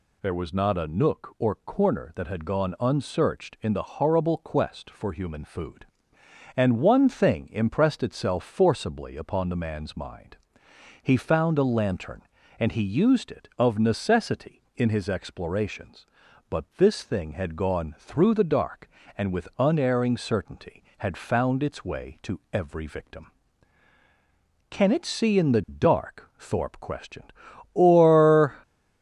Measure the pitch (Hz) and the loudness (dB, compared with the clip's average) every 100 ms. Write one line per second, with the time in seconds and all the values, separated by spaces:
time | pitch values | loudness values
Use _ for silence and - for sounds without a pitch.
0 | _ _ 101 90 87 95 101 90 78 85 | _ _ -6 -4 -4 -2 0 -2 -4 0
1 | 147 - - _ 110 - - - 196 107 | 0 -2 -12 _ -4 -4 -10 -2 0 0
2 | 80 - 90 92 80 98 95 87 123 147 | -8 -10 -8 -8 -4 -4 -4 -2 -2 -2
3 | - - 131 - - - 110 95 - - | -2 -2 -2 -2 -14 -6 -4 -4 -6 -2
4 | 147 165 160 160 - 143 90 - - - | 0 2 0 -4 -2 -2 -2 -6 -20 -8
5 | 104 85 90 76 76 - 69 - - _ | -8 -6 -8 -8 -10 -10 -10 -12 -20 _
6 | _ _ _ - - - 127 113 165 262 | _ _ _ -20 -10 2 2 4 4 6
7 | 269 - 185 80 69 - 113 - 151 - | 4 4 0 0 -6 -2 -2 2 0 0
8 | 123 - 101 90 - - 185 131 95 71 | -6 -4 -4 -4 -6 2 2 2 -6 -10
9 | 64 67 78 98 90 87 80 76 78 - | -12 -12 -6 -4 -2 -4 -6 -8 -10 -12
10 | 67 58 - - _ _ _ - - - | -14 -14 -20 -20 _ _ _ -20 -20 -10
11 | - 131 - 160 165 151 135 113 104 90 | 0 0 2 0 2 0 0 0 0 -2
12 | - - _ _ _ _ 117 117 101 113 | -8 -16 _ _ _ _ -2 -2 -2 0
13 | 233 262 - - - - 123 107 113 107 | 2 2 -2 -18 -20 0 0 2 0 0
14 | - 226 - - - _ _ - 117 107 | 2 0 0 -8 -8 _ _ -2 0 0
15 | 95 92 - - 82 98 104 - - - | -2 -6 -8 -10 -4 -4 -4 -8 -18 -20
16 | _ _ _ _ _ 82 - - 196 - | _ _ _ _ _ -6 -6 2 2 2
17 | - 107 78 82 92 80 95 90 80 78 | -6 -6 -6 -8 -8 -4 -2 -2 -4 -12
18 | - 139 208 214 170 139 80 - - _ | -8 2 2 2 0 0 -2 -10 -20 _
19 | - - 101 90 - - 135 160 127 123 | -18 -6 -4 -4 -8 -2 0 2 0 0
20 | 123 120 - 110 - - - _ _ _ | 0 -2 -2 -4 -4 -18 -18 _ _ _
21 | 101 87 - 117 127 131 143 - - 71 | -8 -8 -2 0 0 0 -2 -6 -8 -8
22 | 64 76 - 95 _ 104 76 82 78 - | -10 -14 -10 -10 _ -6 -6 -8 -8 -12
23 | _ - 80 _ _ _ _ _ _ _ | _ -20 -20 _ _ _ _ _ _ _
24 | _ _ _ _ _ _ _ - 196 320 | _ _ _ _ _ _ _ 0 2 2
25 | - - 226 196 156 113 92 71 165 113 | -2 -2 2 4 4 2 0 0 2 2
26 | - - - _ - 92 69 - - 76 | -2 -18 -20 _ -6 -4 -4 -10 -12 -12
27 | - - - _ - - - - 180 175 | -12 -20 -20 _ -20 -20 -8 4 6 8
28 | 165 160 156 156 147 - _ _ _ _ | 8 8 8 6 4 -2 _ _ _ _